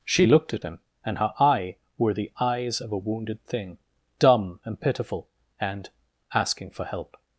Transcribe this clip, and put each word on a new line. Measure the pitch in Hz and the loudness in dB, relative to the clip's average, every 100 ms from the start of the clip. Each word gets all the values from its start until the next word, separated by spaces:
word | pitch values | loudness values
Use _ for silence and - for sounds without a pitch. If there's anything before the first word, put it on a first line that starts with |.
She | - - | 0 4
looked | 113 156 - | 6 6 4
at | 110 | -8
him, | 82 90 _ _ - | -8 -12 _ _ -6
and | 98 | -2
her | 107 - | -2 2
eye | 139 120 92 - _ - | 2 4 -2 -10 _ -2
were | 113 | 0
the | 98 104 - | 0 -6 -2
eyes | 123 123 123 113 | -2 -2 -4 -6
of | 117 | -6
a | 101 | -6
wounded | 104 110 110 110 - | -4 -6 -6 -10 -8
thing | 117 95 82 _ _ _ _ | -8 -8 -14 _ _ _ _
dumb | 135 120 95 87 - | 6 6 2 -8 -10
and | 110 | -4
pitiful, | 139 - 120 92 - _ _ _ | -2 -2 -6 -8 -10 _ _ _
and | 101 101 95 _ _ _ _ | -6 -6 -14 _ _ _ _
asking | 113 98 - 95 | -2 -2 -4 -8
for | - 92 | -10 -8
help. | 92 80 - _ | -8 -10 -18 _